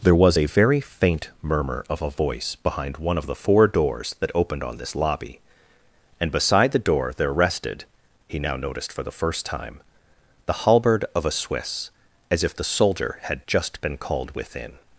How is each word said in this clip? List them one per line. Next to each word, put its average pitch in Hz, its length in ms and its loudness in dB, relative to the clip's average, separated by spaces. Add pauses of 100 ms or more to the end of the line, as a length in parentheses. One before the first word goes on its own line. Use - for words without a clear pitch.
There 92 120 8
was 87 240 6
a 76 80 2
very 120 340 4
faint 87 480 -2 (140)
murmur 73 480 -2
of 80 120 -4
a 73 80 -4
voice 69 540 -4
behind 69 320 -2
one 82 220 -2
of 73 80 -4
the 65 100 -6
four 104 320 6
doors 73 540 -2
that - 120 -2
opened 85 300 0
on 60 140 -8
this 65 180 -10
lobby; 71 460 -4 (800)
and 147 100 0
beside 123 400 4
the 135 80 0
door 67 380 0
there 71 160 0
rested 80 500 0 (420)
(he 80 140 -6
now 71 160 -4
noticed 65 380 -8
for 69 100 -8
the - 80 -8
first - 340 -4
time) 60 360 -10 (640)
the - 180 -4
halberd 113 400 4 (100)
of 80 120 -2
a 73 60 0
Swiss, - 600 -8 (400)
as 82 140 0
if - 100 -4
the 82 80 -6
soldier 92 600 0
had - 220 -6
just - 360 -4
been 73 160 -6
called 65 360 -6
within. 62 440 -10 (200)